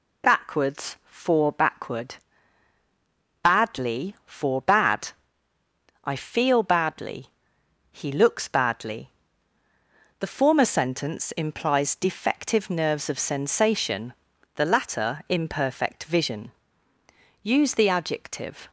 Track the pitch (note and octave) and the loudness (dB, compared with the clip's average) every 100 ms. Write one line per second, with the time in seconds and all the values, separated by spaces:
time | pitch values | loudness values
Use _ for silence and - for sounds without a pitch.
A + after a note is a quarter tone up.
0 | _ _ D3+ - - D#3 C#3 C#3+ - - | _ _ 2 2 0 -2 -2 -2 -14 -14
1 | _ - - D#3+ D3 - D#3 - - A#2 | _ -8 2 4 4 2 0 0 -8 -8
2 | B2 - _ _ _ _ _ _ _ _ | -8 -16 _ _ _ _ _ _ _ _
3 | _ _ _ _ F3 F#3+ A3+ - B2 A#2 | _ _ _ _ 2 4 2 -2 -4 -4
4 | F#3 - _ - C#3 C3 - G#3 D3 G#2+ | -6 -10 _ -4 -2 0 2 4 4 0
5 | - _ _ _ _ _ _ _ _ _ | -6 _ _ _ _ _ _ _ _ _
6 | - C#3 - - B3+ B3 G3+ F3 D#3+ - | -8 -8 -2 0 4 2 4 2 0 -4
7 | G#2 G2 - _ _ _ _ _ _ - | -10 -10 -14 _ _ _ _ _ _ -8
8 | D3 C#3 A#3 - - C#3 B2 A#2 A2+ A2 | -6 2 2 2 -2 0 0 -2 -8 -10
9 | C3+ _ _ _ _ _ _ _ _ _ | -12 _ _ _ _ _ _ _ _ _
10 | _ _ F#3+ - C#4+ D#4+ A3+ - C3 B2+ | _ _ -10 2 4 6 4 2 -2 -4
11 | D3 D#3+ - - D#3 - D#3+ C#3+ C#3+ - | -6 -6 -8 -4 -6 -4 0 0 0 -2
12 | F#3+ - - - - A3 - E3 D#3 D3+ | -2 0 -4 -4 -2 -2 0 -2 0 0
13 | - C#3 - C#3+ C#3+ - A3 G#3 - G2+ | -2 -4 -2 -2 -4 2 2 2 -2 -4
14 | A#2 - _ _ _ - D3+ A#3 - - | -6 -14 _ _ _ -4 2 2 0 -4
15 | A2 D3 - F3+ D#3+ - C3+ - B2 - | -4 -4 -2 -2 -2 -2 -2 -2 -6 -4
16 | - E3 D#3 G#2+ A#2 _ _ _ _ _ | -2 0 0 -6 -12 _ _ _ _ _
17 | _ _ _ _ G3+ C4+ C#4+ - G#3 F3+ | _ _ _ _ 0 2 2 2 2 2
18 | - - - - D#3 - - | -2 -8 -8 -10 -10 -12 -20